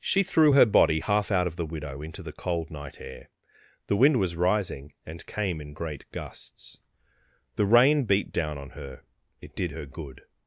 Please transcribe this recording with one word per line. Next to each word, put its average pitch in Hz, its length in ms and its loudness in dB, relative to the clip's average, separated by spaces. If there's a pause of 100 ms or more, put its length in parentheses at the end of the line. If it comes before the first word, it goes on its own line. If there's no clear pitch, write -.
She - 200 0
threw 151 300 4
her 135 120 8
body 87 360 4
half 104 340 0
out 90 160 2
of 82 80 -4
the 85 100 -2
widow 73 380 -6
into 82 180 -8
the 78 100 -6
cold 85 380 -4
night 73 320 -10
air. 65 280 -10 (580)
The 101 80 2
wind 131 240 4
was 85 160 0
rising, 87 580 -2 (140)
and 82 180 -10
came 92 340 -4
in 73 140 -8
great 78 380 -6
gusts. - 680 -10 (800)
The 107 100 2
rain 127 380 4
beat 101 280 0
down 78 280 -2
on 69 120 -8
her. 67 300 -8 (400)
It - 140 -14
did 90 160 -2
her 73 160 -6
good. 69 340 -10 (240)